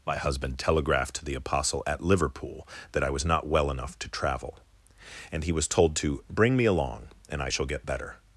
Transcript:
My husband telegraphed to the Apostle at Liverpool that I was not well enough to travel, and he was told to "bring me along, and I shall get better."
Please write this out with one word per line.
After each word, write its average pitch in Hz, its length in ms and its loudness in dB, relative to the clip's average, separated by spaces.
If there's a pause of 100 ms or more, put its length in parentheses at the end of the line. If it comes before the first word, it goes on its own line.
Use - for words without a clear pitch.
My 71 120 -2
husband 67 400 -2
telegraphed 69 600 2
to - 80 -10
the 71 100 -4
Apostle 69 500 -2
at 73 180 -2
Liverpool 82 640 0 (260)
that 71 120 2
I 69 60 0
was 69 140 -2
not 80 220 2
well 73 240 4
enough 64 280 -6
to - 100 -10
travel, - 500 -4 (720)
and 78 140 -4
he 85 80 0
was 80 160 0
told 80 280 6
to 71 340 -2
"bring 113 260 4
me 123 80 4
along, 65 440 0 (200)
and 71 140 -6
I 67 80 -4
shall 69 180 -2
get 69 180 -6
better." - 340 -6 (200)